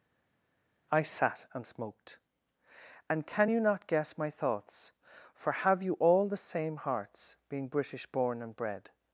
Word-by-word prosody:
I 155 +1 +5
sat 155 +1 +5
and - - -5
smoked, - - -7 0.9
and 155 -1 -1
can 210 +1 +3
you 230 +1 +3
not 205 -3 +2
guess 155 -1 +1
my 150 -1 -1
thoughts? 105 -9 -4 0.4
For - - -2
have 190 -1 +3
you 185 -1 -1
all 185 +5 +6
the 205 - -3
same 160 -4 -1
hearts, 130 -8 -4
being 135 -2 -6
British 135 -2 -3
born 125 -2 -2
and 115 -1 -12
bred? 105 -4 -7
155 Hz, 150 wpm, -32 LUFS, 130-185 Hz, 0.9 s, all